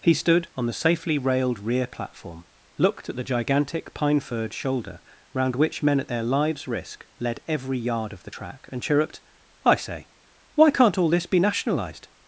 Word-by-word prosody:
He 170 - +6
stood 165 +2 +3
on 125 - -2
the 120 - -2
safely 160 +1 +1
railed 130 -3 0
rear 120 +4 -1
platform, 85 -8 -11 0.3
looked - - +1
at - - -5
the 125 - -4
gigantic 140 +5 -1
pine 150 0 +2
furred 115 -4 -5
shoulder 130 -3 -4 0.3
round 130 -1 0
which 155 +3 +1
men 145 -1 +4
at - - -5
their 120 -2 -3
lives' 145 +4 0
risk 115 -8 -7
led 120 -1 -3
every 135 -5 -2
yard 115 -3 -3
of 90 - -15
the - - -13
track, - - -12
and 125 -1 -6
chirruped: 150 +3 +1 0.4
'I - - +8
say, - - -8 0.5
why 310 0 +8
can't 230 -9 +5
all 170 -3 +4
this 175 +1 +2
be 185 - +3
nationalised?' 200 +3 -1
135 Hz, 185 wpm, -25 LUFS, 120-160 Hz, 0.5 s, I